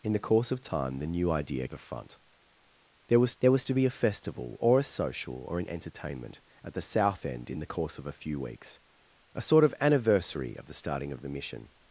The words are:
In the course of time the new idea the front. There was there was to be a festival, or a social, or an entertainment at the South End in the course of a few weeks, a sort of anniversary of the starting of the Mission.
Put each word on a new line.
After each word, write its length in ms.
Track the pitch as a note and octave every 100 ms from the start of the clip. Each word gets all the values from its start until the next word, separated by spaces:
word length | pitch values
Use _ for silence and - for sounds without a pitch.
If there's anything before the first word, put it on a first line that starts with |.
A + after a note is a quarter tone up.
In 100 | G#2+
the 60 | G#2+
course 320 | - A2 A#2
of 100 | B2+
time 360 | - D2+ C2 C2+
the 80 |
new 260 | D2+ E2+ F2
idea 360 | D#2 C#2+ C2 B1+
the 80 | C#2
front. 420 | - A#1 G#1 - _ _ _ _ _ _ _ _ _
There 120 | A#2+
was 140 | B2 -
there 120 | B2+
was 140 | C3
to 100 | -
be 100 | C3
a 60 | C3
festival, 680 | - A2 G#2 - - B1 -
or 200 | A#2 C3
a 40 |
social, 520 | C#3+ - D2+ C2 -
or 240 | B1+ B1+ F2
an 120 | F2
entertainment 680 | E2 D#2+ - D2+ C2+ A1+ - _ _
at 100 | -
the 80 | F#2
South 440 | - A2 G2+ F#2+
End 240 | C#2 B1 A#1+
in 100 | C#2
the 60 |
course 320 | D#2 - D#2+ -
of 80 |
a 80 | C#2+
few 260 | D#2 D#2 C#2+
weeks, 400 | B1 A1 - - _ _ _ _ _
a 80 | -
sort 220 | - D#3
of 80 | D3+ -
anniversary 760 | D3 D3 A2+ G2+ - D2 B1
of 100 | G1+
the 80 | -
starting 380 | - E2+ C#2+ C#2+
of 100 | C2
the 80 | C#2
Mission. 440 | C#2+ - A1+ A1 _ _